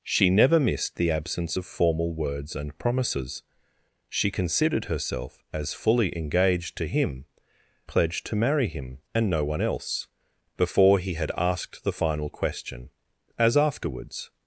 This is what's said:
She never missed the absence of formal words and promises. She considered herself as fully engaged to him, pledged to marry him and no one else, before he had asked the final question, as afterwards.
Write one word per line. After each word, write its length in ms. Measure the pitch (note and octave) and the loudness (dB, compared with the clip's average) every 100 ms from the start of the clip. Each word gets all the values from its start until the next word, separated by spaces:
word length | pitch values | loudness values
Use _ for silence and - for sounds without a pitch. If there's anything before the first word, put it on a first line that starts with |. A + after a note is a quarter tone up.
She 260 | - - F#2 | -4 2 4
never 300 | G2 C3 D#3+ | 6 6 4
missed 360 | B2+ C#2+ - | 2 0 -4
the 160 | - E2 | -2 0
absence 460 | D#2 D#2 - E2 | 0 -2 -6 -4
of 100 | F#2 | -4
formal 480 | - - E2+ D#2+ E2+ | -8 0 0 2 -2
words 420 | D#2+ D2 C#2+ C#2+ | -2 -4 -4 -6
and 220 | D2+ D2 - | -6 -6 -4
promises. 680 | A#2+ B2+ B2+ C#2 C2 - _ _ _ _ _ _ _ | -2 -2 -2 -4 -6 -10 _ _ _ _ _ _ _
She 220 | - G#2+ | -2 -2
considered 540 | - F2 - D#3 D3+ | 0 -2 2 0 0
herself 580 | - D#2 - B1+ B1+ _ _ | -2 -4 -2 -6 -6 _ _
as 200 | D#2 D2 | -6 -6
fully 420 | - G#2+ A#2+ G2 - | 0 2 4 2 0
engaged 580 | D#2 F2 F#2+ F2+ E2+ - | 0 2 2 2 -4 -6
to 100 | D#2+ | -2
him, 380 | C#3+ D#2 C2 - _ _ _ _ _ - | 0 -2 -4 -12 _ _ _ _ _ -2
pledged 400 | - E2 - - | 2 2 -2 -4
to 100 | G#2 | 0
marry 320 | A#2+ D3+ G#2+ | 2 2 0
him 300 | D2+ B1+ B1+ _ | -4 -8 -12 _
and 160 | A2+ A2 | 0 2
no 140 | E2 | 2
one 180 | D2 D2+ | 0 0
else, 460 | G#2+ C2+ - - - _ _ _ _ - | 0 -2 -4 -8 -8 _ _ _ _ -2
before 420 | G#2+ - F#2+ G2 | 0 6 6 6
he 160 | F#2 | 2
had 180 | E2 E2 - | -2 -2 0
asked 480 | F2+ F2+ - - | 0 0 -6 -6
the 80 | G2 | -4
final 380 | - E2 D2+ D2+ | 0 0 0 -4
question, 600 | - D#2 - - B1 C2 _ _ _ _ - | -2 -4 -2 -10 -12 -14 _ _ _ _ 0
as 180 | A#2 C3 | 2 4
afterwards. 760 | D3+ - D#2+ B1 A#1 - - _ | 2 -2 -6 -6 -8 -12 -14 _